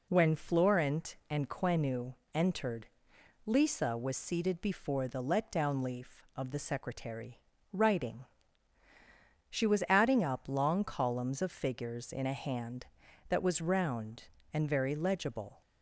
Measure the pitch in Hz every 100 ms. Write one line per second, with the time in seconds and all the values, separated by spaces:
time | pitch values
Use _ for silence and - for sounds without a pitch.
0 | _ 180 160 156 - 170 190 196 143 151
1 | - - _ 147 135 - 180 170 143 127
2 | 123 120 _ 151 180 - 131 117 104 _
3 | _ - - _ - 247 302 - 131 117
4 | 131 131 - 170 170 175 208 185 - 139
5 | 131 131 127 196 - 170 147 139 131 123
6 | 123 - - - 131 143 - 139 - -
7 | 120 113 113 120 _ _ _ 185 220 190
8 | 117 113 131 _ _ _ _ _ _ -
9 | - - _ _ _ - 214 208 - 196
10 | 226 262 156 127 - 135 143 180 202 -
11 | 123 123 127 135 185 - 139 120 120 120
12 | - 131 131 135 147 123 117 127 - _
13 | - - - 175 185 175 165 190 175 120
14 | 110 117 - - - 151 151 143 131 147
15 | 180 190 143 113 101 - _ _